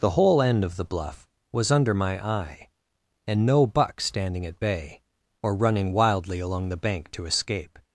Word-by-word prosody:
The - - +1
whole 185 -5 +7
end 120 -6 +3
of 90 -1 -5
the 90 - -4
bluff 85 -4 -8 0.2
was 115 -2 0
under 140 -6 +4
my 95 -1 -1
eye, 95 -9 -5 0.6
and 105 +1 +1
no 140 +2 +6
buck 105 - +1
standing 90 -2 -3
at 85 +2 -14
bay 95 -8 -4 0.4
or 105 -3 -1
running 100 -3 +1
wildly 95 -4 +2
along 90 +1 -4
the 90 - -5
bank 90 -3 -4
to 90 - -9
escape. 80 - -2
100 Hz, 180 wpm, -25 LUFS, 90-110 Hz, 0.6 s, whole